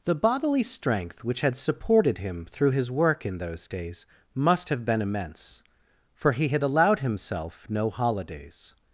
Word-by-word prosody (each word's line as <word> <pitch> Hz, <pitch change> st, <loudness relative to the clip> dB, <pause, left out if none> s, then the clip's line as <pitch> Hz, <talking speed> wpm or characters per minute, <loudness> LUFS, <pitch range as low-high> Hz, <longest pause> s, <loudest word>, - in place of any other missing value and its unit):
The 175 Hz, -, +2 dB
bodily 260 Hz, -, +2 dB
strength 115 Hz, -, -1 dB
which 125 Hz, +2 st, -2 dB
had 135 Hz, -4 st, +2 dB
supported 220 Hz, +10 st, +3 dB
him 90 Hz, -3 st, -7 dB
through 140 Hz, +11 st, +2 dB
his 130 Hz, -2 st, 0 dB
work 155 Hz, +1 st, +2 dB
in 95 Hz, -3 st, -4 dB
those 85 Hz, -1 st, -7 dB
days 85 Hz, -2 st, -8 dB, 0.3 s
must 175 Hz, +6 st, +3 dB
have 120 Hz, -6 st, -2 dB
been 110 Hz, -2 st, +2 dB
immense, 100 Hz, -5 st, -5 dB, 0.5 s
for 150 Hz, -, +3 dB
he 150 Hz, +5 st, 0 dB
had 145 Hz, +1 st, 0 dB
allowed 165 Hz, +9 st, +5 dB
himself 90 Hz, -9 st, -4 dB
no 110 Hz, 0 st, -1 dB
holidays. 95 Hz, -, -4 dB
125 Hz, 160 wpm, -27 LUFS, 95-155 Hz, 0.5 s, allowed